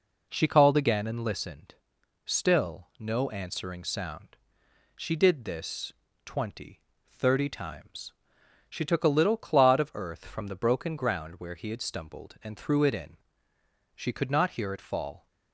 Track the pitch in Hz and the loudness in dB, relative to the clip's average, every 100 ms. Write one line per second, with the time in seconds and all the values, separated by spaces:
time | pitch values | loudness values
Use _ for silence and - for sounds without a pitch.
0 | _ _ _ - 156 151 143 147 131 104 | _ _ _ -2 4 8 8 6 2 0
1 | 110 117 117 98 95 76 - - _ _ | -2 -2 -2 -4 -6 -12 -20 -20 _ _
2 | _ _ - - - 170 90 82 - _ | _ _ -6 -2 4 4 2 -6 -16 _
3 | 110 117 135 98 92 - 95 87 87 - | -2 0 0 -4 -6 -6 -8 -8 -6 -6
4 | 87 78 - _ _ _ _ _ _ - | -6 -8 -16 _ _ _ _ _ _ -14
5 | - 160 180 151 101 82 - - - _ | -4 4 4 4 -4 -6 -8 -10 -12 _
6 | _ _ - - 110 - - - _ _ | _ _ -8 -4 -4 -8 -16 -18 _ _
7 | _ _ 127 131 143 - 85 76 - - | _ _ 2 2 0 -4 -10 -10 -16 -16
8 | - _ _ _ _ _ _ - 151 170 | -18 _ _ _ _ _ _ -6 0 2
9 | 156 143 180 226 - 170 131 135 147 110 | 4 4 2 0 2 6 8 6 0 -4
10 | 90 85 - - 101 98 117 131 165 156 | -8 -10 -10 -8 -8 -2 0 0 -2 -4
11 | 123 90 80 85 87 87 107 117 - 85 | -2 -2 -6 -10 -10 -8 -8 -8 -8 -8
12 | 78 73 78 - 110 107 - 147 147 107 | -10 -14 -16 -14 -12 -10 -2 2 2 0
13 | 76 - _ _ _ _ _ _ _ - | -10 -18 _ _ _ _ _ _ _ -6
14 | - - 131 143 175 - 101 98 - 90 | -6 -4 -2 0 -2 -2 -6 -6 -6 -6
15 | 73 73 _ _ _ | -6 -10 _ _ _